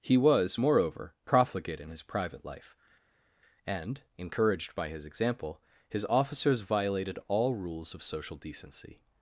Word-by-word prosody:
He 130 - +5
was, 125 -9 +5
moreover, 145 +6 +2
profligate 95 -11 +3
in 75 - -13
his 80 -1 -10
private - - -5
life; - - -13 0.9
and, 100 - -5
encouraged 90 +1 0
by - - -3
his 75 -1 -10
example, 95 0 -3 0.3
his 105 - -3
officers 140 -1 +4
violated 100 -2 -1
all 115 +6 +2
rules 85 -5 -6
of - - -9
social 75 - -1
decency. - - -10
100 Hz, 135 wpm, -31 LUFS, 85-125 Hz, 0.9 s, He